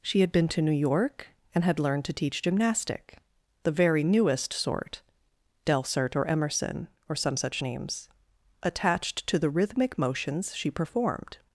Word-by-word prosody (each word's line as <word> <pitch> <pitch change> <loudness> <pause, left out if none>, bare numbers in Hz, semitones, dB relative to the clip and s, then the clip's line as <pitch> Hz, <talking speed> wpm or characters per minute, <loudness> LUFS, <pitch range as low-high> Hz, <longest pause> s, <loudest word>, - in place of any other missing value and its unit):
She 200 - +3
had 185 -2 +4
been 170 -2 +4
to 165 - 0
New 155 0 +3
York 150 - +1 0.3
and 175 - +2
had 175 -3 +2
learned 145 -1 0
to - - -3
teach 145 -3 -3
gymnastic, 220 +5 0 0.5
the 165 - +2
very 160 -1 +4
newest 180 - +3
sort; - - -3 0.6
'Delsart' 130 -2 +1
or 140 - +2
'Emerson,' 155 +2 -1 0.2
or 155 - -3
some 140 -1 0
such 130 +1 -2
names, 125 -2 -6 0.5
attached - - 0
to - - +2
the 155 - +2
rhythmic 210 - 0
motions 140 +7 -2
she 150 - -2
performed. 175 - -3
155 Hz, 155 wpm, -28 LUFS, 140-180 Hz, 0.6 s, had